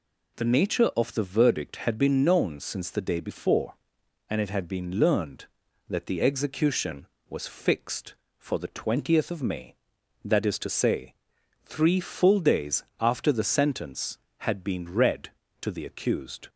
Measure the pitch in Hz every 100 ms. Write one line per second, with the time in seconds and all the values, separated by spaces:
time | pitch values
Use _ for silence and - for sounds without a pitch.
0 | _ _ _ - 117 127 202 - 233 -
1 | 117 - 95 101 120 87 73 - - 110
2 | 139 135 147 180 98 73 - 98 87 -
3 | 95 85 80 - - 120 67 - _ _
4 | _ _ _ 107 101 101 85 92 90 95
5 | 165 131 76 67 - _ _ _ - 90
6 | - 90 123 135 139 - 147 - 87 73
7 | 87 _ _ 78 - - - - - -
8 | - - _ _ - 87 85 - - 127
9 | 131 160 - 170 123 73 71 _ _ _
10 | _ _ 104 104 104 - 98 - 120 85
11 | 64 _ _ _ _ _ _ - 160 185
12 | - - 180 208 151 90 73 - - _
13 | 113 123 156 120 104 - 147 127 76 65
14 | - - _ _ - 101 95 90 85 95
15 | 123 73 - _ _ _ 110 85 73 -
16 | 127 82 67 - -